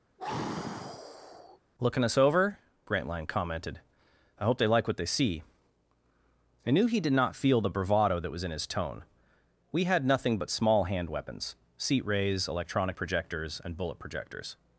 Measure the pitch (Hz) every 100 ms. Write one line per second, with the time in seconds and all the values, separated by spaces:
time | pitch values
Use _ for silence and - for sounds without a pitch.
0 | _ _ 381 - - - - - - -
1 | - - - - - - _ _ 123 131
2 | 117 - 139 170 196 202 _ _ - 98
3 | 65 85 78 - 85 82 82 - _ _
4 | _ _ _ _ 107 123 110 113 110 -
5 | 85 - 127 80 - _ _ _ _ _
6 | _ _ _ _ _ _ 127 151 233 226
7 | 156 135 123 - 135 123 104 98 92 104
8 | 104 87 80 80 90 78 - 104 80 55
9 | - _ _ _ _ _ _ 165 180 180
10 | 131 135 127 107 80 - 110 110 92 95
11 | 85 76 69 52 - - _ _ - 135
12 | - 101 98 95 87 82 82 107 92 87
13 | 87 90 - 80 80 - 85 82 87 -
14 | - 80 - 50 - - _